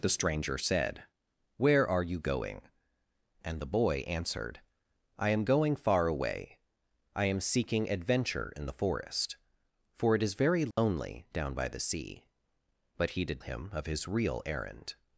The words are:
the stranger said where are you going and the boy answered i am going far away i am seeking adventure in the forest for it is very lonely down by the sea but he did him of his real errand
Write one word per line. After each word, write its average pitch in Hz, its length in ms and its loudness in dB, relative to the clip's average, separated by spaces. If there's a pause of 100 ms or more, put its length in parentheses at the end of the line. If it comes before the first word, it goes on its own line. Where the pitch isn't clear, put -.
the 98 80 2
stranger 76 480 0
said - 460 0 (540)
where 139 300 6
are 90 140 2
you 87 180 -2
going 57 440 -2 (800)
and 80 160 -4
the 73 160 -4
boy 95 320 2
answered 82 540 -6 (580)
i 104 100 0
am 107 160 2
going 147 300 4
far 90 320 2
away 58 520 -4 (560)
i 101 100 2
am 98 140 2
seeking 110 480 2
adventure 98 680 -2
in 73 100 -6
the - 160 -6
forest - 560 -2 (560)
for 113 220 4
it 107 80 2
is 104 100 0
very 160 320 2
lonely 85 680 0
down 71 220 -2
by 64 140 -2
the 57 120 -8
sea 55 460 -4 (720)
but 85 140 0
he 92 120 0
did 71 200 -4
him 65 340 -8
of 76 120 -4
his 78 220 -2
real 92 380 0
errand 53 480 -6 (240)